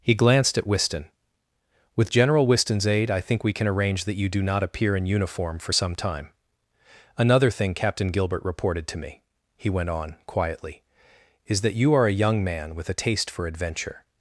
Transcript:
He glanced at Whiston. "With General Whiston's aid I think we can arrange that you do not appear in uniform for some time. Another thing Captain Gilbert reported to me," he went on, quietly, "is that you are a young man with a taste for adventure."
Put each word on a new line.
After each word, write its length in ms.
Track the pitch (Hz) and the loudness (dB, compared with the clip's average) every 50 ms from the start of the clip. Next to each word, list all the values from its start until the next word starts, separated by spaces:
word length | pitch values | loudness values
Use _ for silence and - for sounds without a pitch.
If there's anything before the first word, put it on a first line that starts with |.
He 140 | _ - 113 | _ 2 4
glanced 420 | 104 117 117 127 139 127 - - | 6 6 6 6 4 2 2 0
at 80 | - - | -2 -2
Whiston. 400 | 101 101 92 - - - 78 76 - _ _ _ _ _ _ _ _ _ _ _ _ _ _ _ _ _ | 0 0 0 0 -2 -4 -8 -8 -10 _ _ _ _ _ _ _ _ _ _ _ _ _ _ _ _ _
"With 140 | - 113 - | -2 0 2
General 380 | - 117 123 139 156 151 139 | 4 4 4 6 6 4 6
Whiston's 400 | 123 123 113 - - 110 101 98 | 6 4 4 2 0 0 0 2
aid 240 | 104 104 107 110 110 | 2 2 2 0 0
I 100 | 98 92 | -2 -4
think 220 | - - 120 107 - | 0 -2 -2 0 0
we 100 | 107 101 | -2 -2
can 140 | - 113 | 0 0
arrange 380 | 104 95 98 101 101 95 90 - | 0 0 0 0 0 -2 -2 -4
that 120 | 104 101 | -4 -2
you 120 | 98 98 95 | -2 -2 0
do 120 | 90 101 | 0 0
not 220 | 98 98 95 101 98 | 0 0 0 0 -2
appear 320 | 87 - - 113 104 98 | -4 -2 -2 0 0 2
in 100 | 95 92 | 0 0
uniform 540 | 92 101 104 95 - - - 90 82 82 82 | 0 0 0 0 -2 -4 -6 -6 -4 -6 -8
for 140 | - - | -6 -4
some 260 | 92 - 98 87 85 | -2 -2 -2 -2 -4
time. 320 | - - 98 80 71 71 - _ _ _ _ _ _ _ _ _ _ _ _ - - - _ _ | -4 -4 -6 -6 -6 -10 -14 _ _ _ _ _ _ _ _ _ _ _ _ -20 -20 -20 _ _
Another 340 | - 117 120 123 131 135 120 | 0 4 4 6 6 6 4
thing 240 | - - 104 95 90 | 2 2 -2 -2 0
Captain 380 | - - 104 - - 101 92 | 0 -2 -2 0 0 -2 0
Gilbert 320 | 87 101 95 87 90 82 - | 0 0 0 0 -2 -4 -4
reported 420 | 92 85 - - 98 85 85 80 - | -6 -4 -2 -2 -2 -2 -2 -6 -6
to 100 | - 85 | -10 -10
me," 240 | 73 69 - _ _ _ _ _ _ _ _ | -10 -10 -14 _ _ _ _ _ _ _ _
he 120 | _ - 104 | _ -4 -2
went 200 | 92 92 85 87 | -2 -2 -2 -2
on, 260 | 82 80 78 80 80 _ _ | -4 -6 -6 -10 -12 _ _
quietly, 580 | - - 98 87 82 80 - - 78 78 _ _ _ _ _ _ _ _ _ _ _ _ _ _ - | -6 -4 -2 -2 -2 -4 -8 -12 -14 -14 _ _ _ _ _ _ _ _ _ _ _ _ _ _ -4
"is 140 | 110 92 | -2 0
that 120 | 101 110 95 | 0 -2 0
you 200 | 113 123 147 151 | 2 2 4 4
are 120 | 135 120 | 4 4
a 140 | 104 98 98 | 4 2 2
young 240 | 107 107 110 107 95 | 2 2 2 2 0
man 320 | 90 85 80 76 78 80 | -2 -2 -4 -8 -8 -10
with 120 | 82 80 - | -8 -6 -6
a 60 | |
taste 380 | 92 - - 113 110 - - - | -6 -4 -2 -2 -2 -2 -4 -6
for 160 | - - 87 | -6 -6 -6
adventure." 580 | 82 80 82 90 82 78 - - - - - _ _ _ _ | -6 -6 -6 -6 -6 -6 -8 -10 -12 -14 -16 _ _ _ _